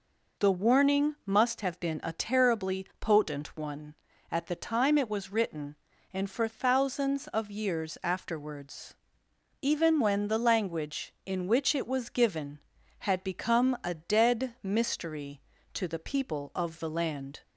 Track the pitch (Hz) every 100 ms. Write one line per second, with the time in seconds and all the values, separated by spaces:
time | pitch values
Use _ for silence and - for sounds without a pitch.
0 | _ _ _ _ 202 180 214 262 277 285
1 | 294 294 - 202 233 - 196 170 170 156
2 | 165 - - 254 254 220 190 190 190 _
3 | - 214 202 143 147 - 151 147 151 147
4 | _ _ _ 165 - 170 - 226 269 302
5 | 226 208 196 208 233 151 143 147 _ _
6 | _ 190 196 - 220 - 254 262 277 -
7 | 277 277 - 220 208 202 208 165 160 -
8 | 175 185 - 160 151 147 139 - - -
9 | _ _ _ _ _ _ 269 294 330 320
10 | 214 202 208 220 240 226 202 165 151 -
11 | - _ - 185 180 247 - 285 220 262
12 | 233 - 226 165 143 147 _ _ _ _
13 | - 185 196 180 - 233 254 254 180 160
14 | - 214 233 240 254 - 190 208 233 -
15 | 165 156 143 143 _ _ _ - 170 160
16 | - 277 262 147 143 - 170 165 160 160
17 | 170 143 135 143 _